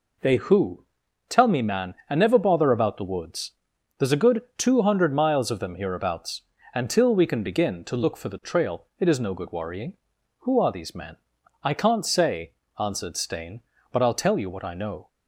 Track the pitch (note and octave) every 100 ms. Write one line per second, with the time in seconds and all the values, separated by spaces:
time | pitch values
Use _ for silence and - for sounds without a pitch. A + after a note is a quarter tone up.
0 | _ _ C3+ B2+ - G3+ A2 F2 _ _
1 | _ _ _ - B3 D#3 A2 F#2+ F2+ -
2 | _ D3 G#3 A#3+ F#3+ E3 D3 A2+ A2 -
3 | F#2+ F#2 E2 - - _ _ _ _ _
4 | C3+ C#3+ A#3 A3+ - - A#3+ B3+ G3+ G3+
5 | E3+ C#3 D#3 C#3+ A2+ G#2+ F#2+ F2 G2 F2
6 | F#2+ E2+ - - _ _ - B2 B2 -
7 | B3 G3+ E3+ A#2+ G2+ F2+ E3 F2 - B2
8 | - - A2+ G2 - F3 A#2+ E2+ _ _
9 | F#3 C3 G#2+ F2+ E2+ F2 E2 F2+ C#3 -
10 | _ _ _ _ - C4 D#3 F#2 D#2+ F2
11 | D2+ - _ _ _ _ C#3 D3 G#3+ A3+
12 | - - D#3+ F2 E2 _ _ - G#2 G2
13 | F#2 - - E2+ E2 A2+ _ _ _ A#2+
14 | B2 A#2+ F#3 G#3 F#2+ F#2+ F2 F2 G#2 D#2+
15 | - _